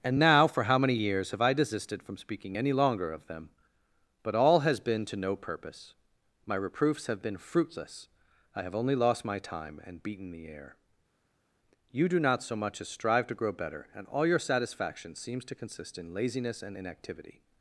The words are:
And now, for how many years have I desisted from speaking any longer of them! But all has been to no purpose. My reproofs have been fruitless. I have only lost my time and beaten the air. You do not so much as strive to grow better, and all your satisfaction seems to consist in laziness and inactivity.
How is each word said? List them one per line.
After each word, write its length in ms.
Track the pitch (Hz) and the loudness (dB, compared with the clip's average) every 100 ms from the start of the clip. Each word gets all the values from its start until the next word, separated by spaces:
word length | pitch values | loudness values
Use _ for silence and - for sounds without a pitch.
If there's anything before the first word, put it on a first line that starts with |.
And 160 | 135 135 | 2 6
now, 300 | 160 147 156 | 8 10 8
for 140 | - | 4
how 140 | 113 131 | 4 4
many 160 | 131 | 4
years 380 | 120 104 98 92 | 2 2 0 -2
have 100 | 101 | 2
I 100 | 120 | 2
desisted 500 | 135 147 107 - 101 | 4 0 -2 -6 -10
from 140 | - 98 | -8 -14
speaking 420 | - 104 98 95 | -10 -10 -6 -2
any 160 | 135 | 0
longer 380 | 135 139 107 85 | 4 2 2 -4
of 160 | 80 - | -6 -10
them! 240 | 80 80 _ _ _ _ _ _ _ | -12 -12 _ _ _ _ _ _ _
But 140 | 113 113 | -2 4
all 240 | 139 170 | 6 6
has 180 | 147 120 | 4 0
been 260 | 120 110 107 | 0 -2 -2
to 100 | 101 | -4
no 180 | 95 | -2
purpose. 600 | 98 - 80 87 - - _ _ _ _ _ - | -2 -4 -8 -10 -16 -20 _ _ _ _ _ -4
My 80 | |
reproofs 520 | 98 95 - 147 143 - | -4 -4 0 0 2 -4
have 160 | 104 | -4
been 140 | 107 95 | -6 -8
fruitless. 680 | - 170 156 - 80 - - _ _ _ _ | -2 0 0 -6 -12 -16 -20 _ _ _ _
I 80 | 101 | -10
have 140 | 90 104 | -6 -2
only 180 | 123 | 0
lost 300 | 135 120 117 | 4 4 2
my 160 | 107 101 | -2 -6
time 400 | - 82 78 76 | -6 -10 -10 -14
and 180 | - 87 | -14 -12
beaten 280 | 104 98 92 | -10 -10 -12
the 160 | 82 80 | -12 -14
air. 300 | 76 69 - _ _ _ _ _ _ _ _ _ _ _ | -14 -16 -20 _ _ _ _ _ _ _ _ _ _ _
You 180 | 123 175 | 0 2
do 120 | 175 | 4
not 240 | 143 123 | 2 2
so 120 | - 113 | -2 -4
much 240 | 104 - | -4 -4
as 80 | - | -12
strive 380 | - 113 117 120 | -4 2 2 2
to 60 | |
grow 180 | 117 110 | -4 -4
better, 360 | 87 82 76 - | -4 -8 -8 -14
and 120 | 101 95 | -18 -6
all 220 | 139 165 | 0 2
your 120 | 175 | 2
satisfaction 760 | - 127 120 - 90 - 85 80 | 2 0 0 -4 -6 -6 -14 -12
seems 280 | - 123 - | -8 -8 -8
to 100 | - | -12
consist 420 | 110 - 82 - | -10 -12 -12 -12
in 160 | 85 | -8
laziness 480 | 90 123 123 120 113 | -4 -2 -2 -6 -6
and 160 | 98 95 | -10 -10
inactivity. 680 | 92 80 - 82 - - _ _ | -10 -12 -12 -12 -14 -20 _ _